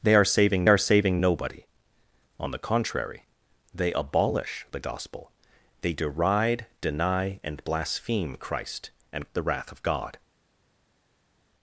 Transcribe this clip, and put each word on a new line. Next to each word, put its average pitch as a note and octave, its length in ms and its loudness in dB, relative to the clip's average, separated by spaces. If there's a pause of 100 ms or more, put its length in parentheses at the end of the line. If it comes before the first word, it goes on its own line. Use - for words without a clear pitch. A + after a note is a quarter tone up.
They G#2+ 120 6
are G#2 100 8
saving G2 440 4
are G#2 100 8
saving G2+ 420 4
nobody. F2+ 460 0 (720)
On C#2 120 -4
the - 80 -8
contrary, - 680 -4 (480)
they F2+ 200 0
abolish - 760 0
the C#2 80 -8
Gospel, - 520 -10 (500)
they F2 120 -2
deride, G2 720 0 (140)
deny, F#2 640 -2
and D#2 220 -8
blaspheme D#2+ 720 -4
Christ, - 540 -8 (200)
and - 220 -8
the F2 80 -2
wrath D2+ 300 -4
of - 100 -18
God. D2+ 360 -4 (1500)